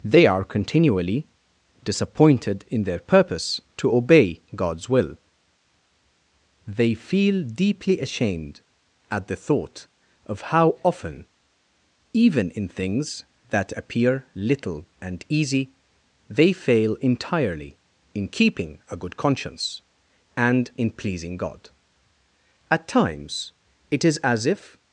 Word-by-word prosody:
They 155 Hz, +11 st, +8 dB
are 95 Hz, 0 st, +3 dB
continually 105 Hz, -, +1 dB, 0.6 s
disappointed 115 Hz, -10 st, +3 dB
in 110 Hz, -5 st, -2 dB
their 90 Hz, -3 st, -4 dB
purpose 180 Hz, -, +2 dB, 0.2 s
to -, -, +1 dB
obey 120 Hz, -, +6 dB
God's 85 Hz, +3 st, -4 dB
will. 125 Hz, -2 st, +2 dB, 1.5 s
They 115 Hz, +2 st, +1 dB
feel 190 Hz, -, +1 dB
deeply 190 Hz, -, 0 dB
ashamed 95 Hz, -, -4 dB, 0.5 s
at -, -, -4 dB
the -, -, -5 dB
thought -, -, -3 dB, 0.4 s
of 105 Hz, +8 st, -9 dB
how 165 Hz, 0 st, +5 dB
often, 180 Hz, 0 st, -2 dB, 0.9 s
even 225 Hz, -, +4 dB
in 100 Hz, -4 st, -6 dB
things 100 Hz, -, -5 dB, 0.3 s
that -, -, -1 dB
appear 125 Hz, +3 st, -1 dB
little 95 Hz, -, -3 dB
and 90 Hz, -2 st, -10 dB
easy, 135 Hz, -3 st, 0 dB, 0.6 s
they 155 Hz, -, +5 dB
fail 115 Hz, -, +2 dB
entirely 120 Hz, -, -2 dB, 0.4 s
in 100 Hz, -2 st, -5 dB
keeping 100 Hz, -, 0 dB
a -, -, -9 dB
good 90 Hz, +1 st, -11 dB
conscience 140 Hz, -3 st, -2 dB, 0.6 s
and 120 Hz, +1 st, +2 dB
in 115 Hz, -3 st, -1 dB
pleasing 90 Hz, -3 st, -7 dB
God. -, -, -9 dB, 1.0 s
At -, -, +2 dB
times 75 Hz, -1 st, -1 dB, 0.4 s
it 145 Hz, +3 st, 0 dB
is 160 Hz, -1 st, +4 dB
as 120 Hz, -2 st, 0 dB
if 200 Hz, -, -3 dB
120 Hz, 115 wpm, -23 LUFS, 95-150 Hz, 1.5 s, They